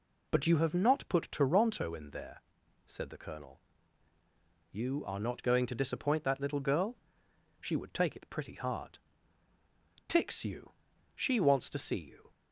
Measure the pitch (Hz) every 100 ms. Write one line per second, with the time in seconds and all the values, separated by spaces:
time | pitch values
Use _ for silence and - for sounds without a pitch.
0 | _ _ _ 143 165 160 160 180 208 269
1 | - 170 - - 135 175 233 - 85 82
2 | 73 69 67 67 _ _ _ _ - -
3 | 73 - - 78 69 67 _ _ _ _
4 | _ _ _ _ _ _ _ 101 123 139
5 | - 98 113 120 123 123 123 123 135 -
6 | - 156 135 135 139 147 135 147 202 247
7 | _ _ _ _ _ _ - 156 73 -
8 | 175 - - - - - 127 101 - -
9 | _ _ _ _ _ _ _ _ _ -
10 | - 339 - - 104 87 - _ _ _
11 | _ - - 247 147 135 - 143 - 104
12 | 73 - - _ _